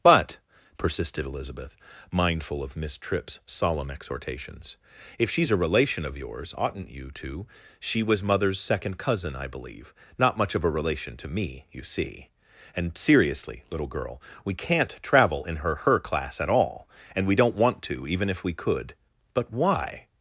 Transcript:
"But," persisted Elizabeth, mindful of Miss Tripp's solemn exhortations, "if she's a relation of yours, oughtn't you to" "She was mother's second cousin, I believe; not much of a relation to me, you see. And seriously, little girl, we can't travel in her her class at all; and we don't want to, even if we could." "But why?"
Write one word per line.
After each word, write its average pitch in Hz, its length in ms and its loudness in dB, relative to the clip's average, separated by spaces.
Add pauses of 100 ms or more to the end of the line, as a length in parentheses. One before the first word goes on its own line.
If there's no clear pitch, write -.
"But," 143 360 8 (380)
persisted - 480 -2
Elizabeth, 67 520 -10 (340)
mindful 82 520 0
of 67 120 -10
Miss 78 220 -6
Tripp's - 480 -6
solemn 78 460 0
exhortations, - 840 -10 (420)
"if 120 100 4
she's 165 220 2
a 107 40 6
relation 90 500 2
of 67 120 -6
yours, 65 380 -8
oughtn't 101 340 -4
you 65 220 -12
to" 69 340 -8 (340)
"She - 220 0
was 107 200 4
mother's 98 360 2
second 101 400 0
cousin, 90 380 -2
I 67 100 -6
believe; 64 460 -12 (240)
not 123 220 2
much 104 160 0
of 85 100 0
a 85 60 4
relation 76 480 -2
to - 100 -12
me, 69 420 -6
you 65 120 -14
see. - 480 -4 (440)
And 85 220 -4
seriously, 73 760 4
little 76 180 -4
girl, 64 340 -8 (200)
we 98 120 -4
can't 160 480 0
travel 95 420 4
in 82 140 -6
her 78 180 0
her 117 260 2
class 67 400 -4
at 78 120 -2
all; 92 360 0 (280)
and 95 120 0
we 98 80 4
don't 110 200 4
want 113 300 2
to, 65 220 -6
even 92 220 0
if 92 140 -4
we 90 100 -2
could." 67 400 -4 (400)
"But - 180 -2
why?" 127 580 -2 (120)